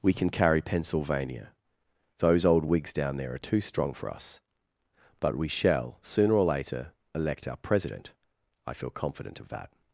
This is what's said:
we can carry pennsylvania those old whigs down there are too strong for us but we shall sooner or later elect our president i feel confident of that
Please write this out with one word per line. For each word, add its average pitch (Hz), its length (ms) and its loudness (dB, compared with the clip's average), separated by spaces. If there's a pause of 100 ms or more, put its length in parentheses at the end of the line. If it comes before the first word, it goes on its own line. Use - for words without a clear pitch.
we 95 120 4
can 90 160 0
carry 82 320 4
pennsylvania 71 920 -4 (640)
those 85 280 4
old 82 200 6
whigs 78 300 0
down 71 240 -2
there 64 160 -6
are 65 40 -8
too 104 240 0
strong 69 320 -2
for 52 160 -8
us - 300 -10 (800)
but 76 160 0
we 78 120 -2
shall 67 540 0
sooner 107 320 2
or 98 120 4
later 69 480 -4 (200)
elect 78 340 -4
our 62 100 -8
president 64 560 -2 (520)
i 60 80 -8
feel - 160 -8
confident - 500 -8
of - 100 -18
that - 220 -12 (220)